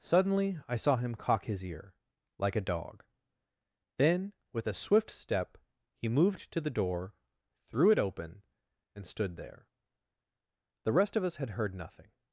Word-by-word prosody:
Suddenly 195 0 +3
I 120 - -1
saw 140 +4 +4
him 120 -1 -2
cock 110 -2 0
his 100 -4 -4
ear, 90 +1 -10 0.4
like 100 0 0
a 105 -3 -1
dog. 85 -2 -4 0.9
Then, 180 +8 +3 0.2
with 115 -2 -3
a 110 - -1
swift 215 - +3
step, - - -3 0.4
he 115 - -5
moved 170 - +2
to 165 - 0
the 150 -1 -2
door, 90 +2 -2 0.5
threw 170 - +5
it 215 - +6
open, 95 +1 -4 0.5
and 100 -1 -11
stood 95 -1 -4
there. - - -14 1.2
The 110 - +2
rest 195 +6 +4
of 200 - +2
us 175 - -2
had 135 -6 -5
heard 105 -1 -3
nothing. 85 -3 -13
115 Hz, 160 wpm, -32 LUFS, -, 1.2 s, it